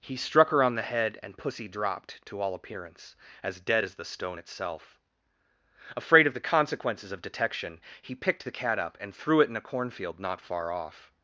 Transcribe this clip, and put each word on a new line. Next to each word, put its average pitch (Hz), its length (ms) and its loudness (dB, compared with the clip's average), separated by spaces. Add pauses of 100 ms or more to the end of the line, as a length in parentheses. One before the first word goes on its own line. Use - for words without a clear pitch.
He 131 120 -6
struck 156 340 6
her 143 140 6
on 123 100 4
the 117 80 -2
head, 113 400 -2
and 101 160 -14
pussy 127 300 -8
dropped 101 580 -6
to 101 160 -8
all 95 140 -2
appearance 90 600 -12 (280)
as 92 160 -6
dead 110 260 2
as 92 120 -6
the 82 100 -10
stone 90 340 -6
itself. - 640 -8 (960)
Afraid 156 320 8
of 135 60 0
the 123 80 -6
consequences 127 720 0
of 92 80 -10
detection, 95 580 -4 (220)
he 127 140 -10
picked - 280 -2
the 127 80 -6
cat 113 260 -2
up 85 220 -4
and 101 160 -10
threw 156 240 2
it 147 100 6
in 113 80 -6
a 107 40 -4
cornfield 104 580 -6
not 92 220 -4
far 85 300 -4
off. 82 420 -8 (100)